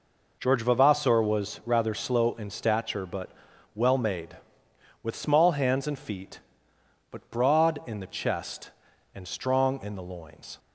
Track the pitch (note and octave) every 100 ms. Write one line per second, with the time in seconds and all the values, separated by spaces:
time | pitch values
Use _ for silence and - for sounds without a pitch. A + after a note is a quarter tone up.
0 | _ _ _ _ B2+ C3 A2+ A#2+ C#3 C#3+
1 | C3+ A#2 G#2+ G#2+ G2 - A#2 A#2 A2 G#2
2 | - B2 A#2 A2+ G#2 - A2+ G#2+ - G#2
3 | F#2 F#2+ F#2 - - - _ G#2 B2 C3
4 | A2+ F2+ E2 - _ _ _ _ _ _
5 | A2+ - - D3+ F3 C#3+ B2+ C3 D3 D3
6 | - F#2+ F#2+ - _ _ _ _ _ _
7 | _ A2+ _ A#2 C3 D#3 E3 D3 - G#2+
8 | F#2+ - B2+ F2 - - - _ _ _
9 | _ G2 F#2 - C3 C3 C3 C3+ G#2 G2+
10 | F2+ F2+ D#2+ D#2+ - - _